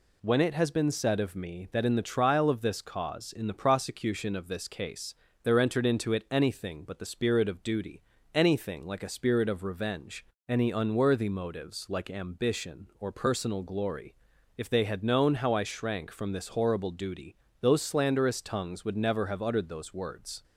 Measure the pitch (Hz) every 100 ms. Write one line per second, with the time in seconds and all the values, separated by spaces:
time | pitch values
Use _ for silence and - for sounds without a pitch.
0 | _ _ 101 123 165 147 160 160 151 143
1 | 120 104 98 95 87 87 92 117 120 117
2 | - - 127 147 151 120 113 98 - 95
3 | 82 - - - 110 98 135 131 - -
4 | 113 98 107 98 87 90 - - 90 -
5 | - - _ _ 120 117 127 131 120 117
6 | 117 110 - 135 139 - 98 78 - 95
7 | 95 - 117 117 101 87 - 110 85 73
8 | _ _ _ 151 170 151 - 85 80 98
9 | 98 - 123 120 107 92 95 87 107 90
10 | 67 - - _ - 123 117 104 110 110
11 | 139 131 107 95 87 85 80 - - 95
12 | - 98 90 87 120 107 90 67 98 _
13 | 98 - 135 123 117 98 87 95 101 73
14 | - _ _ _ _ - 113 117 104 101
15 | 110 127 143 143 127 110 104 - 113 101
16 | 82 - 101 95 - - 113 110 95 87
17 | 95 85 69 _ _ _ 123 151 - 151
18 | 139 135 131 - - 104 87 90 110 101
19 | 113 110 98 98 110 117 82 80 76 92
20 | 90 - - - _